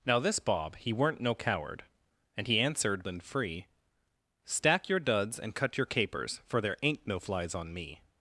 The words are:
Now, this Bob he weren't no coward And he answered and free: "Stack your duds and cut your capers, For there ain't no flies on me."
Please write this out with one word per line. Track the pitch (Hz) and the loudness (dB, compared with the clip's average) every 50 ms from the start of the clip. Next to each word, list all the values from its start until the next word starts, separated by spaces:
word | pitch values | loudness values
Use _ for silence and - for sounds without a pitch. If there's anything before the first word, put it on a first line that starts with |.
| _ | _
Now, | 131 120 120 | 4 4 4
this | 131 202 220 - | 4 2 0 0
Bob | - - 101 82 78 78 - | 0 2 0 2 0 -4 -8
he | - - 120 110 | -6 -4 -2 2
weren't | 113 139 160 135 - | 2 2 2 2 0
no | 120 120 117 | -2 -2 -2
coward | - - 120 101 82 73 - - - - _ _ _ _ _ _ _ _ _ _ | 0 0 0 0 0 -2 -6 -10 -12 -14 _ _ _ _ _ _ _ _ _ _
And | - 101 | -6 0
he | 120 113 107 | 2 2 4
answered | 120 147 156 - - 107 98 95 90 | 4 2 2 2 2 2 0 0 -2
and | 98 87 87 - | -6 -8 -8 -10
free: | - - 139 123 90 82 85 - _ _ _ _ _ _ _ _ _ _ _ _ _ _ _ _ | -4 -4 -2 -2 -2 -6 -8 -10 _ _ _ _ _ _ _ _ _ _ _ _ _ _ _ _
"Stack | - - - - 151 165 190 - - | -6 -4 2 4 4 4 4 2 0
your | 190 185 | 0 2
duds | 147 127 113 101 101 110 120 - | 2 2 2 2 2 0 -4 -8
and | - 110 - | -8 -8 -2
cut | - 139 127 - | -2 -2 0 0
your | - 127 | -2 -2
capers, | - - 120 104 87 - 71 60 - - - - | 2 2 2 2 2 0 -6 -4 -6 -8 -10 -8
For | - - 120 | -2 0 0
there | 104 104 95 - | 0 0 -2 0
ain't | - 147 151 - _ | 0 0 0 0 _
no | - 101 90 | -4 -4 -4
flies | - - 95 90 87 82 - | -2 -2 -2 -2 -2 -2 -4
on | 90 82 82 85 | -6 -6 -6 -8
me." | 80 69 71 76 - _ _ _ _ | -8 -10 -10 -14 -18 _ _ _ _